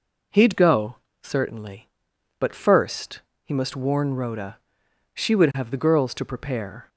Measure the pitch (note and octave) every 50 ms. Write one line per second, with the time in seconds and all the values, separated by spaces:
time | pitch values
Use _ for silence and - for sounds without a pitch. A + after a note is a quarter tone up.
0 | _ _ _ _ _ _ - G3+ A3+ A#3 - - F3+ E3+ C#3+ A2 G#2+ G#2+ - _
1 | _ _ _ _ - - - C#3 C3 - A2+ A2+ G#2 G#2 G2 A2 _ _ _ _
2 | _ _ _ _ _ _ _ _ C3+ A#2+ - - - G#3 G3+ D3 F#2 - - -
3 | - - - - _ _ _ _ _ _ D3 C3 C3 - - C#3 B2+ C3+ C#3+ C#3+
4 | D3 C#3+ C3 B2+ B2+ A#2 A2+ A2 G2 G2 F#2+ _ _ _ _ _ _ _ _ _
5 | _ _ _ - - - A3 G3+ F3 D3+ - C3 B2+ A2+ B2 B2+ - D#3+ E3 D3+
6 | C3 A#2+ - - B2+ - B2+ - - C#3 C3+ A#2 G#2 F#2+ G2 A#2+ - _ _